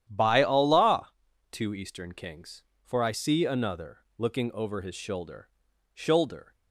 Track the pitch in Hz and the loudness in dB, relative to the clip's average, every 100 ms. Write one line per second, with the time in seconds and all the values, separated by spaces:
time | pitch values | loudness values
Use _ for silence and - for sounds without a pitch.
0 | _ 101 110 123 139 139 143 156 220 160 | _ 0 4 4 4 4 6 6 6 2
1 | - _ _ _ _ - 107 98 95 - | -4 _ _ _ _ -8 -6 -6 -10 -12
2 | 87 87 90 78 - - _ _ _ 123 | -14 -12 -14 -14 -18 -20 _ _ _ 0
3 | 113 107 - 156 151 131 110 87 80 - | 0 -2 0 2 2 0 -2 -4 -10 -16
4 | _ - 117 131 120 107 110 101 92 - | _ -4 -2 0 -4 -4 -4 -4 -6 -10
5 | - 92 82 58 - _ _ _ _ - | -6 -6 -6 -14 -20 _ _ _ _ -8
6 | - 160 151 78 - _ _ | 2 2 2 -6 -18 _ _